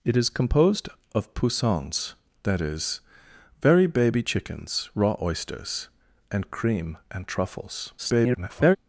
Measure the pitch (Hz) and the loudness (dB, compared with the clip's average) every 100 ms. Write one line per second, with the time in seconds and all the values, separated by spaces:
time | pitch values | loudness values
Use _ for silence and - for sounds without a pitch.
0 | - 120 117 - 127 147 175 208 - - | 2 2 0 -2 2 4 4 2 -8 -18
1 | _ 107 - - 120 - 120 87 71 - | _ -4 -4 -2 -2 0 0 0 -2 -8
2 | - - _ _ 107 92 78 78 - - | -8 -14 _ _ -2 -2 -2 -4 -6 -8
3 | _ - - - _ _ 139 175 185 131 | _ -20 -20 -20 _ _ 6 6 4 4
4 | 120 120 117 - - 78 - - - - | 2 2 -2 -4 -4 -12 -8 -8 -6 0
5 | 104 - 87 80 - - - - - _ | 0 2 -2 -4 -8 -10 -10 -10 -12 _
6 | _ _ _ 101 95 - 117 104 82 78 | _ _ _ -6 -4 -2 -2 0 -4 -10
7 | _ 92 90 - 92 - - - - - | _ -12 -8 -4 -4 -6 -12 -12 -14 -12
8 | - 120 120 123 92 - 160 190 | 0 2 2 0 -6 2 2 4